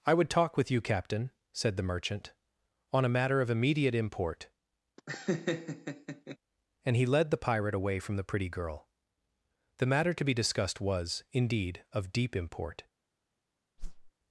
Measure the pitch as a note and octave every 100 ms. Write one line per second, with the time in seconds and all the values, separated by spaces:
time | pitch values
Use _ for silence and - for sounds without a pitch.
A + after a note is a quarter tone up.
0 | - E3 E3 F3 E3 - B2+ B2 - G#2
1 | - G#2+ B2+ _ _ - A2+ G2 F#2+ F2+
2 | - G#2 - _ _ _ _ _ _ C3+
3 | B2+ B2 C3 C3+ A#2+ A2+ B2+ D3+ C3+ A#2
4 | A2 - E2+ - - _ _ _ _ -
5 | - - - E3 - E3 - C#3 - C#3
6 | - C#3+ - - _ _ _ _ C3+ A#2+
7 | B2 C#3+ D#3 D#3 - A2+ G#2 G2+ G2 F#2+
8 | - G2+ F#2+ G#2 F#2 F2 E2+ D2 _ _
9 | _ _ _ _ _ _ _ - B2+ C#3
10 | E3+ E3+ C#3 A#2+ G#2+ - F#2+ - G2 F#2
11 | E2+ - - B2+ B2 A2+ F2+ F2+ _ -
12 | F#2+ A#2+ B2 F#2+ E2+ - E2 - - _
13 | _ _ _ _ _ _ _ _ - -
14 | - _ _